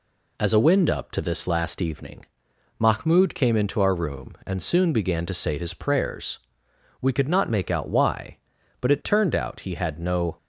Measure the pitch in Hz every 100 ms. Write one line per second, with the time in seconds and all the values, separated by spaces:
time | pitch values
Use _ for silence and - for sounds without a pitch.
0 | _ _ _ _ 104 107 135 196 147 73
1 | - - 82 82 - 82 82 - 85 76
2 | 69 - - _ _ _ _ _ 113 107
3 | 156 175 185 - 123 113 104 110 98 87
4 | 80 67 69 - - 95 - 175 180 123
5 | 92 82 85 92 - 76 82 - - 139
6 | 67 - - - _ _ _ _ _ _
7 | 131 131 127 190 - 107 - 85 67 110
8 | 131 50 50 - _ _ _ _ 123 147
9 | - 208 202 90 58 - 95 85 85 76
10 | 85 90 87 -